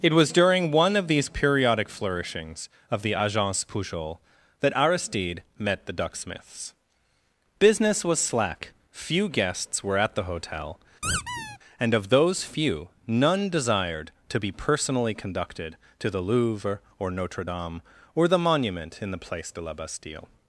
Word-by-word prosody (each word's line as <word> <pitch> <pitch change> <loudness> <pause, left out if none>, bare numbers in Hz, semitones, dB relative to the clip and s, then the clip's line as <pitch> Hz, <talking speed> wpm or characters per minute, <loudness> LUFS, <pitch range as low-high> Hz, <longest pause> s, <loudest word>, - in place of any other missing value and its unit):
It 170 -2 +5
was 160 -2 +7
during 180 -1 +6
one 165 +6 +5
of 200 -4 +2
these 145 -4 +3
periodic 130 -7 +3
flourishings 85 -4 -6 0.2
of - - -3
the 110 - 0
Agence 105 -2 +1
Pujol 85 -5 -7 0.4
that 140 0 +3
Aristide 115 - +1 0.2
met - - -2
the - - -8
Ducksmiths. - - -8 0.9
Business 210 0 +6
was 165 -2 +2
slack, 115 - 0 0.2
few 190 +6 -1
guests 90 - -1
were 100 0 0
at 110 +1 +1
the 105 - -1
hotel, 85 -2 -8 1.0
and 120 -1 +1
of 105 -4 +1
those 165 +8 +5
few 150 -3 -2 0.2
none 160 - +3
desired 100 - -1 0.2
to - - -1
be 100 -2 -4
personally 130 -7 0
conducted 90 -4 -7 0.2
to - - -2
the 95 -2 -3
Louvre 105 -1 0 0.2
or 95 -2 -4
Notre 90 0 -6
Dame 85 -2 -7 0.3
or 165 +2 +4
the 185 +1 +5
monument 115 - 0
in 100 -3 -5
the 95 - -7
Place - - -9
de 85 - -10
la 80 -1 -8
Bastille. 80 0 -11
110 Hz, 150 wpm, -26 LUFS, -, 1.0 s, was